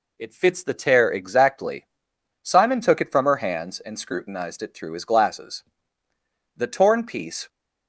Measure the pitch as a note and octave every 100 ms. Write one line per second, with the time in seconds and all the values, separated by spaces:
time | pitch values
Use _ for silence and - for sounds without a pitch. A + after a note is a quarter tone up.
0 | _ _ A2+ _ F3+ F3+ - - D3 B2+
1 | G#2+ F#2 F#2 A#2+ C3+ - E2 C#2+ _ _
2 | _ _ _ _ - F3+ A3+ B3+ F3 D#3+
3 | - C#3 C#3 C3+ G#2+ E2 F2 - G#2+ G#2+
4 | - F2+ - F#2+ E2+ - G#2+ - E2 E2
5 | - A2+ G2+ - - - _ _ _ _
6 | _ _ _ _ _ - A#2+ - G3 A#3
7 | A#3 G#2+ D#2+ - - _ _ _